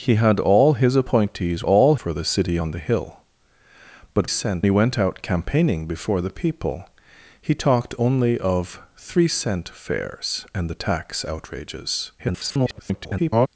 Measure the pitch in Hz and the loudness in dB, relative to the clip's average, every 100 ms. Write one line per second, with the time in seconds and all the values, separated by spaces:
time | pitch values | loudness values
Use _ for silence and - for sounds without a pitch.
0 | - 110 113 101 90 101 143 131 127 135 | 2 4 4 4 4 6 6 4 2 2
1 | 131 120 104 - 87 85 - 98 139 147 | 2 0 0 -2 -4 -2 2 4 6 4
2 | 87 80 82 - 90 85 80 82 80 110 | -2 -4 -2 0 0 0 -2 -6 -2 -2
3 | 58 - _ _ _ _ _ - - - | -4 -16 _ _ _ _ _ -20 -20 -20
4 | - - - - 113 90 101 98 117 120 | -4 -2 0 -4 -2 0 4 4 2 2
5 | 95 - - 87 - 147 170 82 80 82 | -2 -2 -2 -2 0 2 2 0 -4 -6
6 | - 95 90 - 165 156 76 73 - _ | -2 -2 -2 -2 -4 -2 -6 -6 -12 _
7 | _ - - _ - 147 151 123 - - | _ -20 -20 _ -4 0 2 2 0 -2
8 | 120 131 120 120 95 90 87 - - - | 0 2 2 2 0 0 -2 -10 -20 -20
9 | - 180 170 - 120 90 - - - 57 | -2 2 2 0 -2 -4 -6 -16 -6 -4
10 | 50 - - - - 95 85 80 - 82 | -4 -8 -10 -10 -8 -6 -6 -4 -2 -2
11 | - - - 78 - 67 76 - - - | -4 -10 -6 -8 -8 -12 -10 -10 -8 -8
12 | - _ - 90 - 139 127 - - 95 | -8 _ -6 -4 -4 0 -2 -2 -8 -8
13 | - 95 82 110 127 | -6 -4 0 2 2